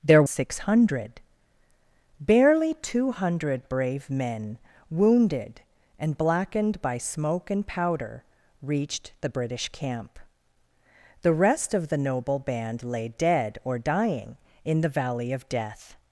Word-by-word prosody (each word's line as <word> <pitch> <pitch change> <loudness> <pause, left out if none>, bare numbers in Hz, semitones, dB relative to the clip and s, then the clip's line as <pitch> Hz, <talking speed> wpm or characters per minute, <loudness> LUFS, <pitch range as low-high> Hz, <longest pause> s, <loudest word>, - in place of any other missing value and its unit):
there 155 0 +10
six 135 -2 -2
hundred. 195 - +3 1.0
Barely 295 - +6
two 255 -1 0
hundred 160 - -2
brave 130 +2 -3
men, 115 -5 -4 0.3
wounded, 205 - +3 0.4
and 155 -2 -2
blackened 185 +5 0
by 120 - -2
smoke 155 - -3
and 200 +1 -1
powder, 175 -2 -3 0.4
reached 145 +1 -4
the 145 - -3
British 125 -1 -4
camp. 125 -7 -8 1.0
The 170 -2 +4
rest 205 - +3
of 170 -7 0
the 155 - -1
noble 135 0 -1
band 120 -3 -5
lay 115 -2 -6
dead 135 -6 +1
or 125 -1 -3
dying 185 - -1 0.3
in 160 0 +1
the 165 - +2
valley 125 -4 -3
of 135 0 -6
Death. 110 -4 -6
145 Hz, 125 wpm, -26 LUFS, 125-180 Hz, 1.0 s, there